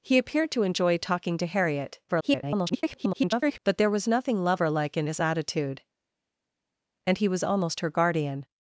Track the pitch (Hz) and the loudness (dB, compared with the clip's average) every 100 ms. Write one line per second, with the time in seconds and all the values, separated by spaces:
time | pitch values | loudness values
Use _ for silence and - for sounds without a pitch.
0 | - 254 247 302 320 247 196 180 180 175 | 4 2 4 -2 0 0 0 2 2 2
1 | - 180 - 170 170 202 175 143 135 - | 0 -2 -2 -2 -2 0 0 -2 -6 -12
2 | _ 170 - 277 143 202 175 233 320 - | _ -2 2 0 0 -2 0 -2 -4 -2
3 | 208 - 180 240 294 - - 185 208 208 | -4 0 0 2 0 0 -2 2 2 2
4 | 220 226 262 214 180 180 165 156 147 165 | 0 0 0 0 2 2 2 0 -2 -2
5 | 151 156 165 160 151 165 139 135 _ _ | -4 -2 0 0 -2 -4 -4 -6 _ _
6 | _ _ _ _ _ _ _ _ _ _ | _ _ _ _ _ _ _ _ _ _
7 | - 185 202 180 - 202 170 - 165 165 | -2 0 0 0 0 0 0 -2 -2 2
8 | 170 160 143 139 135 _ | 2 2 -2 -4 -10 _